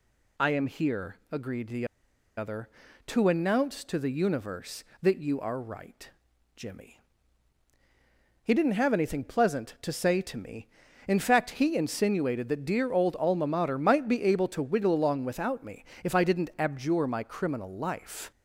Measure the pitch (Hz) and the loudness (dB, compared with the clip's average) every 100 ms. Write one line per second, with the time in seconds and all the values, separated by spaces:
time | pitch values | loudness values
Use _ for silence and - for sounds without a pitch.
0 | _ _ _ - 143 143 135 - 156 110 | _ _ _ 0 2 2 -2 -2 -2 -2
1 | 90 - _ 151 127 123 113 120 120 _ | -6 -14 _ -8 -6 -6 -4 -4 -6 _
2 | _ _ _ - 107 107 113 - - - | _ _ _ -10 -6 -8 -10 -20 -20 -20
3 | - 240 196 170 175 233 277 - - 165 | -2 2 4 4 2 2 0 -4 -6 -2
4 | 135 135 190 143 104 90 - - - - | -2 0 0 0 -4 -10 -12 -16 -18 0
5 | 185 185 147 139 110 127 113 107 87 - | 0 0 -2 -2 -2 -6 -8 -12 -14 -20
6 | - _ _ _ _ - 107 - - - | -20 _ _ _ _ -14 -12 -12 -18 -20
7 | _ _ _ _ _ _ _ _ _ _ | _ _ _ _ _ _ _ _ _ _
8 | _ _ _ _ - 247 302 196 269 202 | _ _ _ _ 0 2 4 2 2 2
9 | 151 147 123 - 220 139 113 - - 151 | 0 -2 -4 2 2 2 -8 -10 -8 0
10 | 180 180 190 123 104 110 - _ _ - | 2 2 -2 -10 -10 -14 -16 _ _ -12
11 | - 196 - 247 247 - 294 294 151 - | 0 0 4 2 2 0 2 2 -2 0
12 | 208 196 135 120 120 147 139 214 254 180 | 2 2 0 0 -2 -4 0 0 2 2
13 | 180 - 160 180 147 165 160 135 160 285 | 2 2 0 2 0 0 0 2 4 4
14 | 240 240 196 190 185 - 135 214 196 160 | 4 2 4 2 0 -2 -2 2 2 4
15 | 151 143 127 117 196 262 107 - - - | 2 2 -2 -2 -4 -4 -8 -14 -18 -8
16 | 175 180 175 180 165 - 156 139 139 170 | 0 2 4 2 -2 -2 -4 -2 0 0
17 | 139 117 113 - 180 127 95 95 165 151 | 0 -2 -6 -4 -4 -4 -6 -6 -6 -6
18 | - - - _ | -10 -14 -14 _